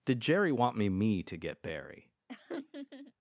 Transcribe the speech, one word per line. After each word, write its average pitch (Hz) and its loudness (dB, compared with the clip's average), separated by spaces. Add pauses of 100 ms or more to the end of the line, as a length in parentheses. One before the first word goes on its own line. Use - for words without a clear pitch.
"Did 127 2
Jerry 165 4
want 123 2
me 104 2
me 95 2
to 85 -8
get 78 -8
Barry?" - -10 (1080)